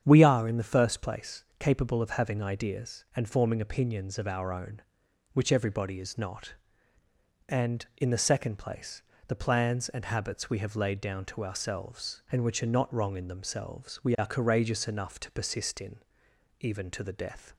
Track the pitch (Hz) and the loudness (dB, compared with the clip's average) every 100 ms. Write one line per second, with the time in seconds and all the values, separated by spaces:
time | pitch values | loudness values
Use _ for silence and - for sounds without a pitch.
0 | 143 156 151 127 113 117 110 131 117 - | 12 12 12 8 2 -2 2 4 4 2
1 | - 110 - - _ _ - 135 123 120 | -6 -8 -10 -16 _ _ 0 2 2 0
2 | 113 - 117 104 98 98 107 98 117 - | -2 -2 -2 -2 -4 -2 -4 -4 -10 -16
3 | _ - 113 131 117 113 104 - 127 107 | _ -6 0 2 4 2 -2 -2 -2 -2
4 | 95 95 101 92 92 90 90 107 _ _ | -6 -6 -4 -4 -4 -4 -8 -14 _ _
5 | _ _ _ 139 - 131 110 101 95 95 | _ _ _ -2 2 2 2 -2 -4 -6
6 | 95 - 98 92 - - _ _ _ _ | -8 -6 -6 -6 -16 -20 _ _ _ _
7 | _ _ _ _ - 135 120 120 - _ | _ _ _ _ -4 -2 0 -4 -8 _
8 | 127 120 - 139 123 104 - - - - | 0 2 4 2 2 -6 -10 -10 -12 -16
9 | _ _ - 117 - 120 120 123 - 127 | _ _ -8 -4 2 2 4 0 -4 -8
10 | - 113 101 - - 110 104 107 98 101 | -4 -4 -4 -8 -4 -2 -2 -2 -2 -2
11 | 104 95 95 - 98 95 - 95 95 - | -4 -6 -8 -8 -8 -6 -6 -6 -8 -10
12 | - - _ 127 117 - 117 120 131 117 | -12 -12 _ 0 0 0 2 2 2 0
13 | 101 95 90 90 95 107 - - - - | -2 -4 -8 -8 -8 -8 -8 -12 -14 -6
14 | 127 117 104 - 117 113 113 110 - 104 | 0 0 0 0 4 4 2 -2 -4 -4
15 | 95 - - - - 117 - - 98 104 | -6 -10 -10 -6 -4 -4 -6 -8 -12 -14
16 | _ _ _ _ _ _ 120 104 92 - | _ _ _ _ _ _ -6 -4 -8 -8
17 | 98 101 95 - - | -8 -6 -8 -10 -20